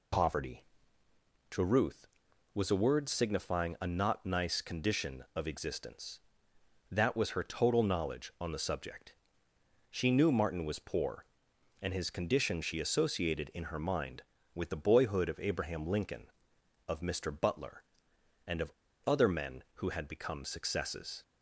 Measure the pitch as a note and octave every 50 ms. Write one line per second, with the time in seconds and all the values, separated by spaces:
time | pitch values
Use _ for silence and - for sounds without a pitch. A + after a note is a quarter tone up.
0 | _ _ - F#2+ F2 D#2+ - D2+ C#2 B1+ B1 - _ - _ - _ _ _ _
1 | _ _ _ _ _ _ _ _ _ _ - - F#2 F2+ A#2 C3+ G2+ C#2+ - -
2 | - _ _ _ _ _ _ _ _ _ _ G2+ G2 - G#2 F#2+ G2+ B2+ D3 D3+
3 | C#3+ C3+ - - A#2+ G#2+ G#2 F#2 - - F#2 F2 E2+ E2+ E2+ - F2+ F2+ F2 F2
4 | G2+ G#2+ - - - F#2 F2+ F2+ F2 E2+ - - - - F2 E2 D#2 G#2+ - -
5 | - D2+ C2 C2 B1+ _ _ D#2+ D#2 D#2+ D2+ - - D2+ C#2 - - A1+ - -
6 | - - - - _ _ _ _ _ _ _ - _ _ _ - _ _ F#2 G2
7 | G#2+ A#2+ - A2+ G#2+ - - F#2 E2+ - - - A#2 A#2+ A#2+ A#2 A2+ G2+ F#2 E2+
8 | D#2+ C#2 C2 B1+ - - _ _ F2 E2 D#2 C#2+ - - D#2 D2 - - - -
9 | _ - - _ _ _ _ _ _ _ _ _ _ _ _ _ _ _ - -
10 | - B2+ B2+ C3 D3+ E3 C3 A2 G#2+ F#2 E2+ F2 D#2+ D2+ D2 - _ - - F2+
11 | D2 C2 G#1 - - _ _ _ _ _ _ _ _ _ _ _ F#2 F#2 F#2 F#2+
12 | E2+ - - - F2+ E2+ B2 C#3 - - F2+ E2 D#2 - - D#2+ D2 - - D#3
13 | D#3+ D3 - - F2+ D#2+ D#2 D2+ D2+ C#2+ - G#2+ E2 D#2+ E2 D2+ D#2 F#2 F#2+ D#2+
14 | C#2+ C2 B1+ - - _ _ _ _ _ _ E2+ F2 - - D#2 - G#2 A2 B2
15 | C3+ G#2+ G2+ F#2 F2 D#2+ D#2 - - G2+ F#2 E2 D#2+ D#2 E2+ D#2 D#2 E2 F#2+ G#2
16 | G2 - - A1+ - - _ _ _ _ _ _ _ _ _ _ _ - D#2+ D2
17 | E2+ F2 - - - D#2+ D2 D2+ - G#2+ - - C#2 - - - _ _ _ _
18 | _ _ _ _ _ _ _ _ _ - E2+ D#2+ D#2+ D#2+ - _ _ _ _ _
19 | _ C3 C#3+ C#3+ - G2+ F2 D#2 C#2+ C2 C2 C2 - _ _ - G#2+ F2+ - E2+
20 | D2+ C#2+ - - - - E2 C#2+ C#2 - - - - - - E2 C#2+ - - -
21 | - - - - - _ _ _